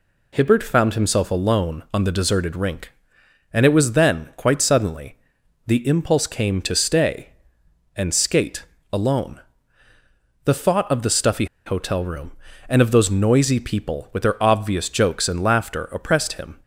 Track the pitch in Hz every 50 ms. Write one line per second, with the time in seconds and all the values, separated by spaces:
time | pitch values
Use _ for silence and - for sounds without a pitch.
0 | _ _ _ _ _ _ - - 135 143 226 226 - - - 123 110 110 - 110
1 | 107 95 - 104 92 - 95 90 92 107 113 107 90 82 80 78 - _ - 101
2 | 98 95 87 98 92 - 107 95 87 85 78 87 98 95 78 80 - - _ _
3 | _ _ _ _ _ _ _ _ _ _ - 110 123 147 147 156 143 123 110 147
4 | 165 147 90 82 78 - _ - - 120 143 143 - - 143 127 107 87 80 76
5 | 71 67 - _ _ _ _ _ _ _ _ _ _ 117 113 120 120 135 151 170
6 | 160 - 165 143 - - - - 110 101 98 95 - - 92 - - - - 165
7 | 151 92 - - - - _ _ _ _ _ _ _ _ _ _ _ _ _ -
8 | 98 85 - - - - - 156 98 - - - - _ _ _ _ _ - 104
9 | 101 127 139 127 87 - - - - _ _ _ _ _ _ _ _ _ _ _
10 | _ _ _ _ _ _ _ _ _ - 139 - - 190 175 202 196 - 139 120
11 | 107 113 - - - 117 104 - 110 - _ _ _ - 98 90 - - 101 92
12 | 90 90 82 71 73 82 - - - - - - - - 123 127 123 110 120 117
13 | 110 92 98 95 104 110 120 139 139 131 131 117 - - - 104 - - 80 73
14 | - - - 98 - 107 - - 107 110 110 107 104 107 98 85 - - - -
15 | 110 90 80 - - - 90 87 92 107 117 113 107 - - 80 80 - - -
16 | - - 160 151 - - - - - - - - _